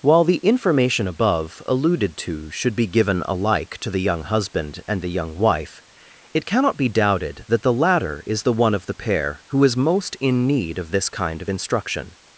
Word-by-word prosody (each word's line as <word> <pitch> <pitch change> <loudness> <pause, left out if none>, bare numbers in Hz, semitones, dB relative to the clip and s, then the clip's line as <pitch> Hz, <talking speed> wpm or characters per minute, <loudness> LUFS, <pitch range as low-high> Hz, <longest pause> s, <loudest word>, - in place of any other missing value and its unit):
While 160 +4 +7
the 175 +1 +3
information 155 - +3
above 80 -2 -1
alluded 160 +7 +1
to 75 -3 -7
should 115 +8 -2
be 115 0 +1
given 100 -2 +2
alike 95 0 -1
to - - -4
the 95 -1 -1
young 85 -5 -1
husband 95 -8 -3
and 100 -4 -3
the 90 - -4
young 85 -3 -5
wife, 110 +3 0 0.5
it 160 -1 0
cannot 260 - +2
be 130 -3 +1
doubted 105 -2 0
that 115 -1 +2
the 125 - +3
latter 160 +8 +1
is 110 0 -2
the 125 - +2
one 115 -2 +3
of 95 -2 -3
the - - -5
pair 75 -1 -2
who 135 0 +3
is 130 -3 +5
most 170 +9 +1
in 125 -2 +2
need 120 -12 -1
of 85 -3 -8
this 95 +2 +1
kind 80 -4 -4
of - - -4
instruction. 95 -1 -3
110 Hz, 200 wpm, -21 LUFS, 90-135 Hz, 0.5 s, While